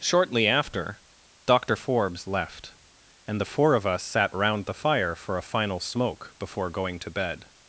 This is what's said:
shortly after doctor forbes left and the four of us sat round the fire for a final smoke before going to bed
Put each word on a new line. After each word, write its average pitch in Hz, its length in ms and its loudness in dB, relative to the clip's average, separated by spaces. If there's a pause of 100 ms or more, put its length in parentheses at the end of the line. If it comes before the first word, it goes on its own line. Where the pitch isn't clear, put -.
shortly 123 440 4
after 104 500 0 (480)
doctor 123 300 4
forbes 104 520 0
left 95 460 -4 (560)
and 107 100 -2
the 98 60 0
four 147 300 4
of 104 120 2
us 92 160 0
sat - 320 2
round 104 300 2
the - 160 -6
fire 110 340 2
for 95 220 -6
a 87 60 -2
final 104 360 -2
smoke - 600 -6
before 92 320 -4
going 90 300 -4
to - 100 -10
bed 87 400 -6 (200)